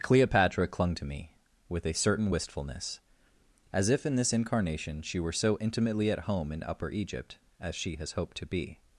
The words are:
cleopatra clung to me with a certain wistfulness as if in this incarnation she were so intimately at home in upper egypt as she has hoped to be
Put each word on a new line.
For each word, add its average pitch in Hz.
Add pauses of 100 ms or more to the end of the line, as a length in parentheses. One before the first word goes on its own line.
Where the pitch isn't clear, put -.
cleopatra 107
clung 87
to -
me 71 (340)
with 85
a 80
certain 104
wistfulness 71 (720)
as 98
if 139
in 147
this 123
incarnation 87
she -
were 82
so 107
intimately 110
at 101
home 85
in 78
upper 85
egypt 90 (220)
as 87
she 80
has 78
hoped -
to -
be 78 (200)